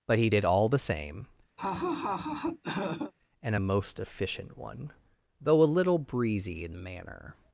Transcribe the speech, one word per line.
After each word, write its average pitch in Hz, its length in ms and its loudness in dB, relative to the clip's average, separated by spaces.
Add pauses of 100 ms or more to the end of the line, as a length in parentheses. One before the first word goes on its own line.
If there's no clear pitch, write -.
But 113 120 4
he 113 100 6
did 104 180 4
all 98 240 4
the 135 100 2
same, 73 500 -4 (2250)
and 110 140 -2
a 104 60 2
most 98 400 0
efficient - 580 -6
one 127 360 -12 (480)
though 151 200 4
a 156 160 6
little 180 220 4
breezy 101 640 -2
in 85 160 -10
manner. 90 540 -14 (180)